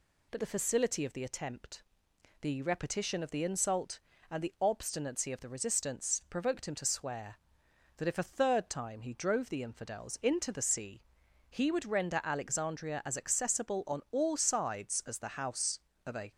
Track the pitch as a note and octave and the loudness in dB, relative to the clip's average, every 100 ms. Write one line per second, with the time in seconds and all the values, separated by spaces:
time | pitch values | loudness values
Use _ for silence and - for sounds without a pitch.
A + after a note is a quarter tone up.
0 | _ _ _ - - G3 - A3+ A3+ - | _ _ _ -4 -2 0 4 4 4 2
1 | C#3 C3 B2+ - C#3+ B2 - - _ _ | -2 -2 -6 -4 -6 -6 -12 -16 _ _
2 | _ _ - _ D3 C3+ C#3+ F3 D3+ G#3 | _ _ -20 _ -2 0 2 0 0 0
3 | G3+ F3+ D#3+ D3 E3+ F#3+ - F#3 - - | 0 0 0 0 0 2 2 2 0 -10
4 | _ _ - D#3+ E3+ _ G3 A3 - E3 | _ _ -6 -2 -2 _ 2 2 -2 -2
5 | C#3+ B2+ - B2+ B2 B2+ A#3 - C#3+ B2 | -2 -2 -2 -4 -6 -4 0 0 0 -4
6 | - - - F3 G#3+ C4 - D3+ - - | -2 -2 -2 0 0 0 -4 -2 -2 -2
7 | C3+ A#2 G#2 - _ _ _ _ _ - | -4 -6 -8 -14 _ _ _ _ _ -2
8 | E3+ F3+ F3 - C4+ A#3+ - - A2+ A2 | 0 0 -4 2 4 4 2 -6 -6 -6
9 | B2 A#2+ F3+ A3+ B3+ D3 A#2 - A2+ G#2+ | -8 -2 2 2 0 -4 -6 -8 -10 -8
10 | A#2+ - A#3 E4+ - F#3 - - G2+ G2 | -8 0 2 2 0 -2 0 0 -2 -14
11 | _ _ _ _ _ - C#4+ E4+ A3 G#3 | _ _ _ _ _ 2 2 2 2 2
12 | F3+ E3 D#3 C#3+ - D#3+ D#3+ D#3 D#3 D3+ | 2 0 0 -2 0 -2 0 -4 -4 -4
13 | - - - - B3 - A#3 G3 - D3 | -4 -6 0 0 2 0 0 -2 0 -4
14 | - B3+ D#4+ D4+ - A#3+ C#3 G#2 G2+ - | 0 2 4 4 2 4 2 -2 -2 -4
15 | - A2+ A#2 - C3+ - - - _ _ | -4 -8 -6 -4 -4 0 -2 -2 _ _
16 | - A#2 G#2 | -8 -6 -8